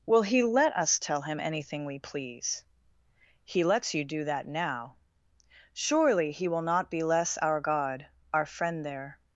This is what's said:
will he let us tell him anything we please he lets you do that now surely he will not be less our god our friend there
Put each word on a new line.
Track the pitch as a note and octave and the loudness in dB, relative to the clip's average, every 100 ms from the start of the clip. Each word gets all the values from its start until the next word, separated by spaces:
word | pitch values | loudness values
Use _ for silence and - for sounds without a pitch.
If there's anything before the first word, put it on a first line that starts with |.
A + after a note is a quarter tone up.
will | - A3+ | 6 4
he | G3+ B3+ | 6 4
let | A#3+ A#3+ D4+ | 4 4 4
us | - D#3+ - | 2 0 0
tell | - D3 | 0 -2
him | C#3+ D3+ | -2 -4
anything | D#3 D#3 C#3+ D3 | -4 -4 -6 -8
we | C#3+ C#3 | -6 -8
please | - C#3+ B2+ A#2+ - B2 _ _ _ _ _ _ _ _ | -8 -8 -8 -8 -6 -6 _ _ _ _ _ _ _ _
he | - F#3 | -2 0
lets | E3+ A3 - | 2 2 0
you | D#3+ | -4
do | C#3+ D#3 | -4 -4
that | D3 C#3+ - | -2 -4 -4
now | D3+ E3+ B2 B2 - _ _ _ _ _ - _ | -4 -4 -4 -8 -18 _ _ _ _ _ -20 _
surely | - - D4+ D#4 F#3+ D#3 | -8 0 4 4 4 2
he | D3 F3+ | -2 -2
will | E3 | 0
not | E3 F3 F3+ | 2 0 0
be | E3 | -2
less | D#3+ E3 F3 - | 2 2 2 0
our | D#3 D3+ | 0 0
god | D#3 D3+ C#3 C3 - _ _ | 0 0 0 -6 -12 _ _
our | D#3 D3+ | -2 -2
friend | - E3+ E3 | -2 -4 -2
there | D3 C#3 C#3 - _ | -6 -8 -12 -16 _